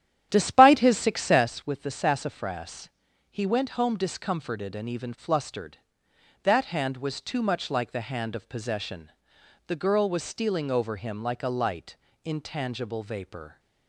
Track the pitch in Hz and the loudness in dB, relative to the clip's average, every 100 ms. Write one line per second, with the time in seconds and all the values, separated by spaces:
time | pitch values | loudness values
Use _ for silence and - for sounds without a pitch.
0 | _ _ _ 208 - - 269 294 254 214 | _ _ _ 0 4 10 10 10 6 4
1 | - - - 156 117 - - 139 143 - | 0 -2 4 4 4 -4 -8 -6 -6 0
2 | 160 139 143 - 101 87 82 - - _ | 0 2 -2 -6 -6 -6 -10 -14 -18 _
3 | _ _ _ - 196 233 269 - 240 214 | _ _ _ -4 0 0 -2 -2 -2 0
4 | 185 - - 170 - 110 98 104 117 120 | -4 -4 -4 -4 -4 -6 -6 -6 -6 -6
5 | 123 117 - 156 - 107 80 - _ _ | -8 -10 -2 -2 -2 -12 -12 -18 _ _
6 | _ _ _ _ - 240 - 165 135 127 | _ _ _ _ 2 2 2 -2 -2 -4
7 | 139 - - 254 214 175 - 135 120 123 | -6 -6 -6 -2 0 -2 -2 -2 -2 -6
8 | 110 127 113 107 _ 120 117 107 - 87 | -6 -6 -4 -6 _ -8 -4 -6 -6 -12
9 | 78 _ _ _ - _ - 165 190 208 | -14 _ _ _ -20 _ -10 -4 0 2
10 | 202 175 - - 220 180 143 127 113 104 | 2 -2 -4 -4 -2 0 0 0 0 -4
11 | 117 104 117 123 127 123 117 87 - - | -6 -4 -4 -4 -4 0 -2 -2 -12 -20
12 | _ _ 160 156 - 156 131 120 113 113 | _ _ -8 -8 -6 -6 -6 -6 -6 -6
13 | 107 107 92 87 76 - _ _ | -6 -8 -8 -14 -14 -20 _ _